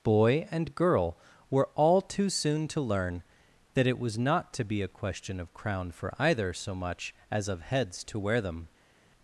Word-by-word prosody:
Boy 115 +8 +5
and 165 -4 -2
girl 125 - +3 0.3
were 135 0 +3
all 165 +6 +7
too 195 +1 -1
soon 155 -2 +1
to 155 - -1
learn 95 - -2 0.5
that 130 -1 +4
it 125 -2 +2
was 120 -3 -3
not 145 +9 +1
to 125 - -3
be 105 0 -2
a 95 - -2
question 95 0 -7
of 85 -1 -11
crown 95 -4 -5
for 85 - -7
either 130 - +3
so 95 +1 -6
much 90 -2 -6 0.2
as 105 -1 -1
of 95 -4 -4
heads 105 0 -2
to 110 - -6
wear 105 +4 +2
them. 85 -5 -7
115 Hz, 190 wpm, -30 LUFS, 95-150 Hz, 0.5 s, all